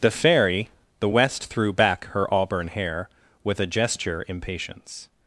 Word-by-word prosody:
The 115 - +6
fairy 110 - +4 0.3
the 105 - +1
West 125 +5 +3
threw 105 -3 -1
back - - +3
her 100 -1 -1
auburn 95 -3 0
hair 90 -1 -5 0.3
with 100 0 -2
a 100 - +1
gesture 105 -4 -1
impatience. 90 -2 -9
100 Hz, 150 wpm, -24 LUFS, 90-110 Hz, 0.3 s, The